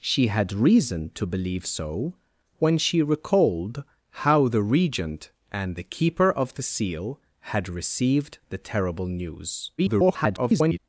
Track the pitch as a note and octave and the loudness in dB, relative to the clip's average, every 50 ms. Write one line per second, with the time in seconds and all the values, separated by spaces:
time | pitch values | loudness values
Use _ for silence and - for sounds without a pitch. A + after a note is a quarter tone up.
0 | - - - C#3+ B2+ A2 G2 G#2+ G2+ F2+ G2 G2+ A2+ E3 A3+ A#3+ D3 - F2+ E2 | -4 -2 0 2 2 2 2 0 0 0 0 2 4 6 6 6 4 2 -4 -4
1 | D#2 D#2+ _ - G#2+ F2+ F#2 F#2 F#2 F2+ F2+ F2+ - - - - E2 D2+ D#2+ F#2 | -6 -6 _ -6 -4 -4 -2 -4 -2 -4 -4 -4 -6 -6 -8 -6 -6 -4 -4 -4
2 | B2+ F3 F3+ _ _ _ _ _ _ _ _ _ D#3+ D#3 E3 D#3 - - - E3 | -4 -6 -8 _ _ _ _ _ _ _ _ _ 2 2 2 2 0 0 2 2
3 | D3+ D3 D3+ D3 - - - G3 F3 A#2 F2 E2 F2 G#2+ A#2+ C#3+ - _ _ _ | 2 2 0 -2 0 2 4 4 6 4 2 -2 -6 -6 -8 -10 -14 _ _ _
4 | _ _ _ - - C#3+ D3+ D3+ C#3 B2 A2+ A2 G2+ G#2 B2 E3+ F#3 D#3 B2 - | _ _ _ -2 2 4 4 4 4 4 2 2 2 4 4 4 4 2 0 -2
5 | F2 D#2+ D#2 D#2 - - _ _ _ _ - G2+ G2 F#2 F2 F2 F2 _ - - | -4 -4 -6 -8 -12 -20 _ _ _ _ -8 -6 -6 -6 -6 -8 -10 _ -4 0
6 | D#3+ E3 E3 - F#3 F#3+ - - C3 B2 - - C3 - - - G#2+ F#2 D#2+ D2+ | 0 0 2 2 2 2 2 0 -4 -4 -6 -10 -8 -8 -4 -4 -2 -2 -2 -4
7 | F#2 A2+ C#3+ _ _ _ _ _ - - - G#2 F2+ F#2 F2 F2 - - - - | -6 -8 -10 _ _ _ _ _ -12 -4 -4 -4 -4 -4 -8 -6 -6 -6 -2 0
8 | B2 B2+ C3+ D3 C#3+ - - _ _ _ G2 F#2+ _ - - G#2 F#2+ F2+ E2+ E2 | 2 2 2 2 0 -4 -16 _ _ _ -12 -12 _ -4 -2 -2 0 0 -2 -4
9 | F#2 F2+ F2+ F2 F2 E2 D#2 E2 E2+ - - - - - _ - F3+ G3 - G3+ | -4 -4 -4 -6 -6 -8 -10 -10 -10 -10 -10 -10 -12 -12 _ -2 0 2 2 4
10 | F#3 F#3 - - - G#3+ F#2+ - B2 A#2 A3+ C#3 D3+ D#3+ E3 - _ | 4 2 2 2 0 0 0 0 0 0 2 2 2 0 0 -2 _